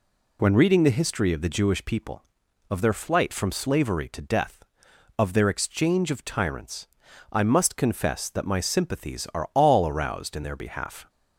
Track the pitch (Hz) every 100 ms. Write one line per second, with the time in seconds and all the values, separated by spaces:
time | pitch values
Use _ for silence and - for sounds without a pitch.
0 | _ _ _ _ 101 101 185 185 156 127
1 | 165 - 95 80 85 90 101 92 - 113
2 | - - _ _ _ _ _ 92 113 104
3 | - 170 123 - 98 - 131 147 127 85
4 | 65 - 73 107 - - _ _ _ _
5 | _ - 101 101 104 95 - - 160 180
6 | 170 135 - - 85 67 - - - _
7 | _ - - 107 107 151 185 - 127 -
8 | 80 65 - 95 - 95 - - 175 -
9 | - 64 - - - 135 151 120 82 73
10 | 69 50 - 78 73 69 - - - -
11 | - _ _